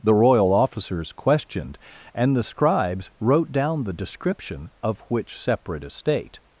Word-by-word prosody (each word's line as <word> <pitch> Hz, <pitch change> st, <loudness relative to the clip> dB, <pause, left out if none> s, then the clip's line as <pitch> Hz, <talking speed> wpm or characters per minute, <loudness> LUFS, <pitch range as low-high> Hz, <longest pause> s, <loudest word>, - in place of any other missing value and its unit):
The 110 Hz, +1 st, +6 dB
Royal 110 Hz, -3 st, +6 dB
Officers 100 Hz, -8 st, 0 dB
questioned, 145 Hz, +3 st, -1 dB, 0.4 s
and 130 Hz, +3 st, +2 dB
the 120 Hz, -, +1 dB
scribes 95 Hz, -2 st, 0 dB
wrote 145 Hz, +9 st, +3 dB
down 145 Hz, 0 st, 0 dB
the 95 Hz, -, -5 dB
description 80 Hz, -1 st, -6 dB
of 110 Hz, -2 st, -2 dB
which 115 Hz, -2 st, -3 dB
separate 75 Hz, -, -3 dB
estate. 70 Hz, -, -3 dB
110 Hz, 135 wpm, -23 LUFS, 95-130 Hz, 0.4 s, The